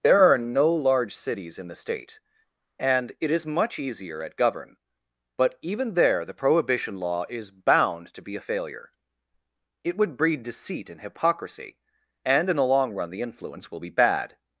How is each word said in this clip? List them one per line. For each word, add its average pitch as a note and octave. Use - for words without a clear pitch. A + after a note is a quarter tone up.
There F3+
are C3+
no B2
large C3
cities G2
in F2+
the E2
State -
and C3
it D#3
is D#3
much D#3
easier G2
at D#2
govern, F#2
but B2+
even G#3
there A#2
the F2+
prohibition B2+
law F2
is A2+
bound F#2+
to -
be G2+
a G2
failure. D#2+
It F3
would F#3
breed D3+
deceit A#2
and E2+
hypocrisy, G2+
and D3
in F3
the C#3+
long C3
run F2+
the F#2+
influence F2+
will E2+
be E2+
bad. E2+